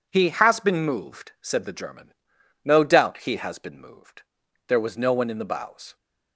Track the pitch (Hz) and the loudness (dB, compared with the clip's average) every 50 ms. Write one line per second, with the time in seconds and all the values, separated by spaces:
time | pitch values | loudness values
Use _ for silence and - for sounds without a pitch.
0 | _ _ - 190 185 165 151 - 214 233 220 - - 202 185 165 160 151 135 101 | _ _ 0 2 2 2 2 4 4 4 4 2 0 0 0 0 -2 -2 -4 -4
1 | 80 67 64 - - - _ _ - - - 120 95 101 90 - 90 76 69 - | -8 -12 -18 -20 -20 -20 _ _ -10 -6 -6 -4 -4 -6 -12 -10 -12 -14 -14 -18
2 | 71 _ _ _ _ _ _ _ _ _ _ _ _ 139 151 156 151 147 170 160 | -20 _ _ _ _ _ _ _ _ _ _ _ _ 4 4 4 6 6 6 6
3 | 127 - - - - 131 113 92 - 92 85 - - - 76 67 - - - - | 6 4 -6 -10 -8 -8 -8 -6 -8 -10 -12 -12 -14 -16 -16 -16 -20 -20 -20 -20
4 | _ _ _ - _ _ _ _ _ _ _ _ _ - 127 117 107 113 95 117 | _ _ _ -20 _ _ _ _ _ _ _ _ _ -2 0 0 0 -2 -6 -2
5 | 123 131 127 123 123 117 110 110 107 92 - - 110 - - - - - - _ | -2 0 0 0 -2 -4 -4 -8 -6 -6 -6 -8 -8 -14 -16 -20 -20 -20 -20 _
6 | _ _ _ _ _ _ _ | _ _ _ _ _ _ _